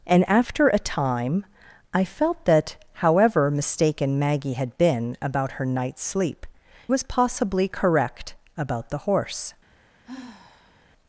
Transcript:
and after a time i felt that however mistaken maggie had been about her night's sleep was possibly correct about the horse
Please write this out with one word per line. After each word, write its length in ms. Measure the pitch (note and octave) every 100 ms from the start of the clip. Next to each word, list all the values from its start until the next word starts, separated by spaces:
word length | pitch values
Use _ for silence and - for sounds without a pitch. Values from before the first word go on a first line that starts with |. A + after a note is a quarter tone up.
and 220 | - F3+ D#3
after 380 | G#3+ B3 - -
a 120 | G3+
time 640 | - - C3+ B2 B2 F3+ - _ - - _
i 100 | F#3
felt 440 | F#3+ - D#4+ F4 -
that 300 | D#3 - - -
however 560 | - E3+ E3+ A3+ F3+ C#3+
mistaken 680 | D3 C#3+ - D#3 D3+ C#3 C#3
maggie 360 | C#3+ D3 C#3
had 240 | B2 B2+ -
been 400 | E3+ A#2+ A#2 B2+
about 320 | C#3 C3+ C3+
her 140 | - C3
night's 380 | B2+ B2+ -
sleep 420 | - F#3+ F3 - - - _ - -
was 160 | C4
possibly 640 | - - B3 - G3+ F#3 F#3+
correct 680 | - F#3+ D#3+ A#2+ - - - _
about 360 | - C#3 A#2+ -
the 80 | D3
horse 560 | - F#3+ - - - - _ _ _ _ - C4 A#3+ G#3 - _ _ _ _ _